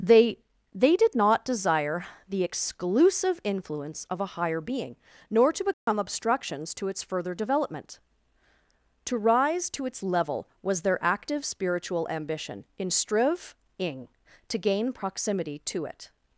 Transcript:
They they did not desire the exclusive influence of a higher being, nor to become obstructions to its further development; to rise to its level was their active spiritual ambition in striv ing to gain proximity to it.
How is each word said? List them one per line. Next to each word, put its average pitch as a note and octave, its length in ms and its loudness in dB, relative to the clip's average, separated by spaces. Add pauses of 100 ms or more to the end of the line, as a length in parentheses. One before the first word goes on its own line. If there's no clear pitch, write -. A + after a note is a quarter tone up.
They A3+ 380 6 (340)
they B3+ 220 4
did A4+ 180 4
not G#3+ 320 4
desire F3 600 0 (200)
the F#3 180 -2
exclusive E4 960 2
influence D#3+ 640 -6
of F3+ 120 -4
a F#3+ 160 -6
higher E3 240 -2
being, D#3+ 340 -6 (340)
nor A#3+ 240 6
to F#4 120 -6
become A3+ 340 -2
obstructions F#3+ 760 -4
to G3 120 -6
its F#3+ 160 -6
further F3+ 320 -4
development; A3 640 -4 (1040)
to B3+ 100 -2
rise B3+ 540 2
to - 160 -8
its B3+ 160 -8
level E3+ 480 -2 (140)
was F#3 180 -2
their F#3 220 2
active G#3 420 -2
spiritual F3 680 -2
ambition D3+ 540 -6 (140)
in F#3 140 -4
striv B3+ 640 0 (220)
ing C3+ 300 -4 (400)
to - 100 -6
gain G3+ 360 0
proximity F#3+ 720 -4
to E3+ 200 -4
it. - 260 -12 (260)